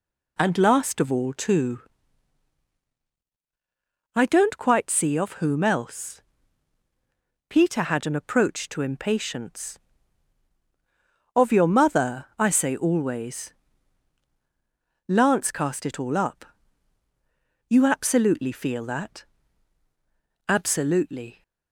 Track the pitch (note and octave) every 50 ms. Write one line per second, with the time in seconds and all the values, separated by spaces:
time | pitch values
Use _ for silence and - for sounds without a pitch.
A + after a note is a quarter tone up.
0 | _ _ _ _ _ _ _ - - F#3+ F3 G3 F#3+ G#3 B3 C#4 C4 - - -
1 | D3+ C3 C3+ B2+ B2+ C3 C3+ - - - G3+ E3+ C3 B2 A#2+ A#2 _ _ _ _
2 | _ _ _ _ _ _ _ _ _ _ _ _ _ _ _ _ _ _ _ _
3 | _ _ _ _ _ _ _ _ _ _ _ _ _ _ _ _ _ _ _ _
4 | _ _ _ A#3 B3+ B3+ - F4 G4 G#4+ - - - B3 A#3+ A3 - - - -
5 | - D3+ C#3+ D#3 F#3+ - - - E3+ D3+ C#3+ D3 F3 A3 G3 B2+ A#2 - - -
6 | - - - - _ _ _ _ _ _ _ _ _ _ _ _ _ _ _ _
7 | _ _ _ _ _ _ _ _ _ _ - D4+ F4 - - A#3 F3 - E3 D3
8 | - D#3 D3 D3 _ - - B3+ G#3+ - _ - - - - D#3 C#3 C3+ C3+ -
9 | - G#3 A3 G#3+ - - - B2+ A#2 G2+ _ - - - - _ _ _ _ _
10 | _ _ _ _ _ _ _ _ _ _ _ _ _ _ _ _ _ _ _ _
11 | _ _ _ _ _ _ _ B3 B3+ A#3 A#3 G3 F3 E3 F#3+ B3+ D4 D#4+ - D3+
12 | B2+ B2 A#2+ C3 - _ _ - A3 G#3 - - - C3+ C3 - F3 E3 F3 E3+
13 | C#3+ C3 B2 A#2 A2+ B2 - - - - _ _ _ _ _ _ _ _ _ _
14 | _ _ _ _ _ _ _ _ _ _ _ _ _ _ _ _ _ _ _ _
15 | _ - F#3 G#3+ B3 C#4 C4+ - - - - - D#3 C#3 C3 - - C#3+ - -
16 | C3 B2 C#3 F#3+ F#3+ A#2+ - _ - - _ _ _ _ _ _ _ _ _ _
17 | _ _ _ _ _ _ _ _ _ _ _ _ _ _ A3+ B3+ C4 C4+ - -
18 | - - - B3 A3 G#3 F3+ - C3 C3 A#2+ - - C#3 B2 A#2+ A#2 A#2+ B2 C3+
19 | - - _ - - _ _ _ _ _ _ _ _ _ _ _ _ _ _ _
20 | _ _ _ _ _ _ _ _ _ - G3 G#3 - - - D#3+ C#3+ C#3+ E3+ F3+
21 | - _ - B2+ A#2 A#2 - _ _ _ _ _ _ _